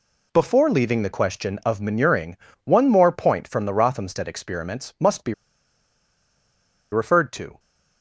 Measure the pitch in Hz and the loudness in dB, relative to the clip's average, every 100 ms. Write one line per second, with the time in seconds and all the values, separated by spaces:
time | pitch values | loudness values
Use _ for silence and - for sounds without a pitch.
0 | _ _ _ 165 - 247 311 165 113 117 | _ _ _ 0 2 2 4 2 0 0
1 | 98 - 98 - 101 98 - 104 104 107 | -2 -2 -4 -2 -8 -4 -4 -4 -4 0
2 | 151 117 82 87 - _ - 196 277 202 | 0 0 -4 -16 -20 _ 2 2 4 6
3 | 175 170 170 98 - 120 101 98 120 135 | 4 4 0 0 -4 -6 -2 2 0 0
4 | 95 - 85 - - 87 82 113 - _ | -8 -8 -8 -10 -10 -8 -8 -10 -12 _
5 | 185 - - 104 _ _ _ _ _ _ | 0 0 -8 -8 _ _ _ _ _ _
6 | _ _ _ _ _ _ _ _ _ 107 | _ _ _ _ _ _ _ _ _ -4
7 | - 175 147 - 90 - _ _ _ _ | 2 2 2 -8 -14 -16 _ _ _ _